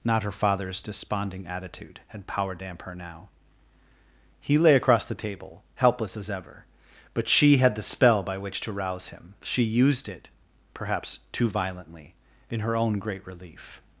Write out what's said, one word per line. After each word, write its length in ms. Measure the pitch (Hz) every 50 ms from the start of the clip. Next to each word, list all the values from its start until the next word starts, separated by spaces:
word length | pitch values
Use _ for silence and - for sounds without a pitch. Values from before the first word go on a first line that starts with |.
| _
Not 200 | 120 113 110 101
her 80 | 104
father's 500 | 98 - - 101 98 92 98 92 92 -
desponding 640 | - - 101 - - - 107 101 101 98 92 92 92
attitude 520 | 85 90 92 92 90 - - 85 80 - - _
had 200 | _ - 104 98
power 280 | - - 104 98 95 92
damp 280 | 87 95 92 90 87 -
her 120 | 92 87
now. 320 | 90 87 85 82 82 92 - _ _ _ _ _ _ _ _ _ _ _ _ _ _ _ _ _ _ _ _ _ _
He 180 | - - 143
lay 180 | 151 165 160 143
across 300 | 127 - - 120 107 -
the 100 | - 110
table, 460 | - - 107 101 92 92 82 - - _ _ _
helpless 420 | - 127 123 120 - 113 98 -
as 120 | 110 95 98
ever; 360 | 101 92 87 - - - - _ _ _ _ _ - - - _ _
but 160 | 117 110 -
she 280 | - - 151 147 143
had 180 | 127 131 127 107
the 80 | 104 101
spell 400 | - - - 131 120 113 101 90
by 140 | 101 95
which 240 | 95 98 98 - -
to 100 | - 117
rouse 380 | 101 101 98 92 92 90 - -
him. 260 | - - - 90 101 _ -
She 200 | - - - 120
used 460 | 110 110 117 127 143 143 123 - -
it 200 | 92 78 - - _ _ _ _ _ _ _ _ _
perhaps 460 | - 107 101 104 87 - - - - _ _
too 180 | - - 123 110
violently 640 | 95 104 92 95 92 90 85 76 85 82 76 - _ _ _ _ _ _ _ _
in 120 | 120 110
her 140 | 107 113 113
own 240 | 113 117 113 107 101
great 260 | 98 110 98 95 -
relief. 540 | 92 90 87 90 85 - - - - - - _ _ _ _